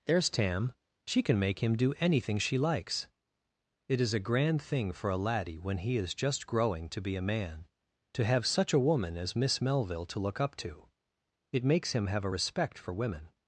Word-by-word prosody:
There's 170 +1 +4
Tam, 110 +3 0 0.3
she 255 - +3
can 235 - +3
make 100 -1 +1
him 115 -1 +2
do 130 +4 +3
anything 130 -11 +2
she 130 +6 +1
likes. 155 +3 0 0.8
It 130 -2 +1
is 115 -2 +2
a 100 -4 -2
grand 145 +8 +3
thing 135 - -2
for 100 - -3
a 95 - 0
laddie 95 -5 -2
when 95 +1 -4
he 120 +8 -1
is 95 -8 -2
just 135 +1 -1
growing 110 -9 0
to 110 - -6
be 95 0 -3
a 95 - -4
man 90 -5 -3 0.5
to - - +1
have 125 -2 +3
such 190 +6 +3
a 150 - +7
woman 125 - +2
as 90 +6 -4
Miss 130 +1 +2
Melville 120 -11 0
to 105 - -6
look 100 +5 -3
up 140 0 -1
to - - -10 0.6
it 130 -2 0
makes 155 +5 +3
him 110 -6 0
have 100 +1 -2
a - - 0
respect 95 -1 -1
for - - -8
women." 90 -7 -4
115 Hz, 210 wpm, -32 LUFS, 95-135 Hz, 0.8 s, a